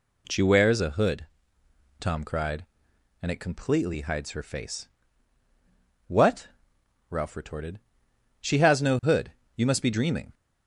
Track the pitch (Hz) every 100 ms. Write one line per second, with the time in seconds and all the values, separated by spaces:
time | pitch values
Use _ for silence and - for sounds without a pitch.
0 | _ _ - - 95 98 107 117 80 78
1 | 104 73 - _ _ _ _ _ _ _
2 | - 82 76 82 76 78 87 _ _ _
3 | _ _ 87 87 90 82 - 156 90 80
4 | 73 76 73 78 - 73 55 - - _
5 | _ _ _ _ _ _ _ _ _ _
6 | _ 90 175 - - _ _ _ _ _
7 | _ 82 76 85 - 76 80 101 _ _
8 | _ _ _ _ - 143 165 143 139 127
9 | 147 120 - _ _ - 123 135 127 110
10 | 156 104 - _ _ _